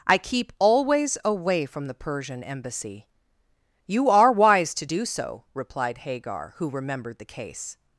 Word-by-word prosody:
I 185 - +7
keep 245 +5 -4
always 275 +7 +4
away 190 -6 0
from 140 +2 -10
the 130 - -9
Persian 135 -2 -8
Embassy." 120 -6 -10 0.8
You 250 +8 +1
are 215 +5 +8
wise 205 - +5
to 155 - -4
do 170 +8 -3
so," - - -6
replied 125 -2 -6
Hagar, 125 -4 -9
who 165 -5 -4
remembered 135 -4 -8
the - - -17
case. - - -11
155 Hz, 150 wpm, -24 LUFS, 130-210 Hz, 0.8 s, are